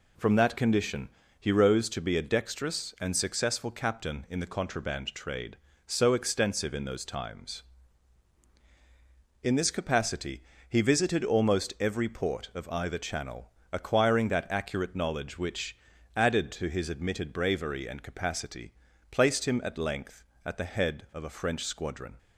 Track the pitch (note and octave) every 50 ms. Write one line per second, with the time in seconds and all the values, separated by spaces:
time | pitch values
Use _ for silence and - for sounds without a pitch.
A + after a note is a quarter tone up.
0 | _ _ _ - - A2 G#2 A2 A#2 A#2+ - - B2 A2+ G#2+ G#2 G2+ - - C#2+
1 | B1+ - _ _ _ _ _ _ - G#2 G2 G#2 G2+ G2+ G#2+ A2+ A2+ - - -
2 | E2 F#2 F2 E2 D#2 C#2+ A2+ A#2 B2 - - - C#3 D3+ - - - - - -
3 | F#2 F#2 F#2 - - F#2+ - - A#2+ A#2 - - - A#2 A2+ - - A2+ A2+ -
4 | - D#2+ D2 C#2+ C2+ - F2+ F#2 F2 - - G2+ F#2 E2+ - E2 D2 D#2 C#2 C2+
5 | C2 - - - - D2+ C#2 B1+ B1 A1+ - _ _ _ _ _ _ - - -
6 | A#2+ B2 B2+ A#2+ - - - - A2 G#2 G2 - - D2+ C2+ C#2+ C#2 C2+ C2 B1+
7 | - - - C#2+ A#1+ G#1+ G#1 G1+ G1+ - - - - - - - - _ _ _
8 | _ _ _ _ _ _ _ _ _ _ _ _ _ _ _ _ _ _ - _
9 | _ _ _ _ _ _ _ _ - B2+ B2+ C#3 D#3 - - - - - C3+ A#2
10 | A2 - - - - A#2+ - - - - - - - - - A#2 G#2+ B2 C#3+ D3
11 | F#3 F3 E3+ E3 C3 - - A2 A2 A2 G2+ F#2+ - - - - G2+ G#2+ G#2 A#2
12 | A#2 A2 A2+ - G2+ E2 C2 A#1 - - - F2 D#2+ D#2+ D#2+ E2+ F2 F2 E2 E2+
13 | - - - D#2 C#2 C2 A#1+ A#1+ - - _ _ _ _ - F2+ - - - A2
14 | A2 A2+ A#2 A2+ A2+ G2+ G2 F2 - - G2 G2+ - - - G2 F2+ F2 - F#2
15 | E2+ D#2+ D#2 D2 D2 D2 - - F2+ E2+ - - - - - _ _ - _ -
16 | - _ - A2 A2+ A#2+ A#2 G#2+ E2 C2+ - - F#2 E2 D#2+ F#2 E2 D#2 E2 C#2
17 | E2+ F#2 F#2 - F2 D2 C2 E2+ F2 F#2+ G2 F2+ E2+ D2+ C#2+ C2+ C2 A#1 C2 -
18 | - - - - F#2 F2 D#2+ - - - - B1+ A1+ G#1 _ _ _ _ _ _
19 | _ _ - - B2+ C#3+ C#3+ - - C#3 B2 A#2+ - - - D#2+ D#2+ D#2 C#2+ C#2
20 | C2 - - - - _ _ _ _ - - - F2 E2+ - A2 F#2 E2 D#2 D2+
21 | F#2 - - E2 D#2 D2 - - - E2+ E2 D#2 - - - - E2 D2 C2+ -
22 | B1+ A1 G#1+ - _ _ _